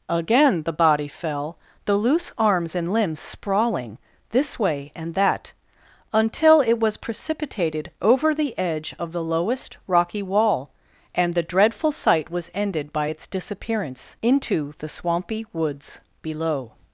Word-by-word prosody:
Again 180 - +4
the 165 +1 -3
body 150 -2 +4
fell, 150 +1 -5 0.3
the 205 - +3
loose 265 +12 +1
arms 185 -7 +2
and 175 -1 -2
limbs 200 -8 +1
sprawling 195 - -2 0.3
this 270 +5 +1
way 150 - -1
and 165 0 -7
that 195 +2 +1 0.6
until 295 +9 +6
it 230 -3 +2
was 220 -2 +1
precipitated 205 - -3
over 265 +9 +5
the 300 -5 -2
edge 160 -4 -2
of 170 -1 -5
the 170 -1 -3
lowest 170 +10 -2
rocky 175 +3 +2
wall 195 - +1 0.4
and 175 -1 +1
the 170 -1 +1
dreadful 210 - +3
sight 165 - +2
was 175 -1 -5
ended 175 -7 -3
by 150 -1 0
its 155 +1 -6
disappearance 190 - -5
into 220 - +1
the 155 - -7
swampy 180 +8 -3
woods 150 -4 -4 0.2
below. 155 -6 -3
175 Hz, 140 wpm, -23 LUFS, 160-220 Hz, 0.6 s, until